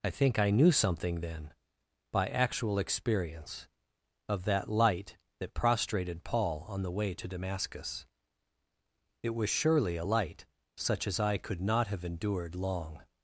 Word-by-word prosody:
I -, -, +1 dB
think 135 Hz, -5 st, +2 dB
I 105 Hz, -1 st, +5 dB
knew 135 Hz, -, +8 dB
something 85 Hz, -, +2 dB
then, 80 Hz, -2 st, -8 dB, 0.6 s
by -, -, +2 dB
actual 125 Hz, -5 st, +1 dB
experience, 90 Hz, -7 st, -2 dB, 0.6 s
of 100 Hz, -3 st, -2 dB
that 100 Hz, -3 st, +1 dB
light 105 Hz, -3 st, +2 dB, 0.2 s
that -, -, -7 dB
prostrated 100 Hz, -8 st, +1 dB
Paul 95 Hz, -10 st, -1 dB
on 95 Hz, -1 st, -4 dB
the 90 Hz, -, -3 dB
way 100 Hz, +1 st, -1 dB
to 90 Hz, -, -8 dB
Damascus. 95 Hz, +1 st, -5 dB, 1.2 s
It 115 Hz, -, -1 dB
was 115 Hz, -2 st, -1 dB
surely 150 Hz, -, +3 dB
a 85 Hz, -, -5 dB
light 105 Hz, -3 st, -1 dB, 0.3 s
such -, -, -1 dB
as 95 Hz, -, 0 dB
I 105 Hz, -1 st, +2 dB
could 95 Hz, -2 st, -6 dB
not 110 Hz, +4 st, +2 dB
have 100 Hz, -3 st, -5 dB
endured 85 Hz, 0 st, -3 dB
long." 90 Hz, -5 st, -5 dB
100 Hz, 150 wpm, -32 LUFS, 90-110 Hz, 1.2 s, knew